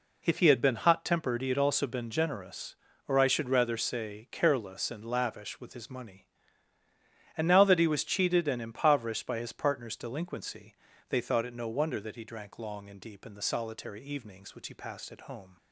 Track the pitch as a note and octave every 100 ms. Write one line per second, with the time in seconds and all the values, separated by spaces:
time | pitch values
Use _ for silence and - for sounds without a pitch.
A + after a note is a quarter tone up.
0 | _ _ - D#3 E3+ B2+ C3+ A2+ E3+ E3
1 | - E3+ C3+ A#2+ C3 B2+ C#3+ - C3 B2
2 | A#2 A#2 D#3+ A2 F#2 - - - _ _
3 | - C3+ C3+ - C3 B2+ A#2 A#2 - A#2+
4 | A2 G#2 A#2 - E3 C3+ G2 F#2+ - A2
5 | A2+ B2 B2 G#2+ G#2 - A#2+ B2 A2 B2+
6 | A#2 F#2+ _ _ _ _ _ _ _ _
7 | _ _ _ - E3 F#3 G3+ E3+ E3 D3
8 | - - F3+ F3 D3+ B2 A2+ A2 D#3 D3
9 | A2+ A2 - A#2 A#2 - D3 C3+ A#2 -
10 | A#2+ C#3 F3 A#2 - - G2+ _ _ _
11 | _ B2 - A#2+ A#2+ A#2+ A#2 A#2 D#3+ A#2+
12 | G#2+ A2+ A2 A2+ G#2 - A2 G#2 G2+ G2+
13 | A2+ G2+ G#2+ G2+ - B2 A2+ A2 A#2 G#2
14 | C#3 C#3+ G#2+ F#2 G2 - - B2 A#2+ G#2
15 | - A#2 - A#2+ F#2+ F#2 _